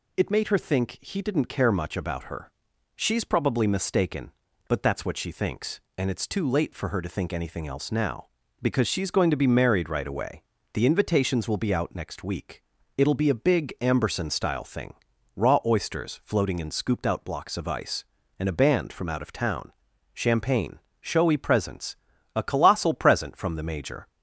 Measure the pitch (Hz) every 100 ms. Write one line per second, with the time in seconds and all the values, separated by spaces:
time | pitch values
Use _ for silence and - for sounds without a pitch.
0 | _ - 185 208 214 196 - 135 117 -
1 | - 190 - 98 123 - 127 95 76 95
2 | 80 65 - 69 - _ _ _ _ -
3 | - 226 - 180 143 117 107 98 - 110
4 | 92 76 60 _ _ _ _ 120 117 98
5 | 95 85 87 - 98 58 - - _ -
6 | 95 92 - 202 147 135 160 - 92 92
7 | 85 - 87 85 85 82 76 67 - 110
8 | 98 57 - _ _ _ 147 - 120 -
9 | 190 190 175 143 135 123 127 101 80 78
10 | 69 69 52 - _ _ _ - 123 165
11 | 202 160 131 123 107 101 107 87 85 -
12 | 78 - 95 87 - - _ _ _ -
13 | 139 139 147 120 180 175 151 - 123 127
14 | 104 - 78 - 85 67 - - 50 -
15 | _ _ _ - 117 143 117 110 - 76
16 | 58 - - 104 98 90 78 - - 123
17 | 113 90 - 76 - - 82 65 - -
18 | - _ _ _ 95 85 143 120 60 -
19 | 87 78 - - 120 76 50 _ _ _
20 | _ - 117 117 131 123 78 - _ _
21 | - 165 170 151 - 120 80 - - -
22 | _ _ _ - - 139 175 208 165 139
23 | 156 104 73 - 92 80 80 78 69 58
24 | - _